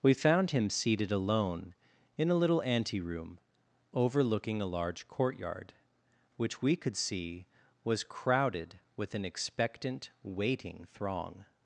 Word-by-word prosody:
We 135 -1 +9
found 170 +6 +5
him 125 -9 +2
seated 110 -1 +2
alone 95 -3 0 0.4
in 155 +3 +3
a - - +6
little 170 -1 +4
anteroom, 90 -8 -2 0.5
overlooking 120 -4 +2
a 100 - -1
large 85 -2 -4
courtyard, 130 -1 -3 0.6
which 115 -1 -2
we 140 +6 +5
could 105 - -4
see 90 -2 -2 0.4
was 115 -2 +1
crowded 125 -10 +1 0.2
with 105 -1 -5
an 105 -3 -3
expectant, 115 +8 -3
waiting 100 +7 -3
throng. 95 -4 -6
110 Hz, 125 wpm, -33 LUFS, 95-130 Hz, 0.6 s, We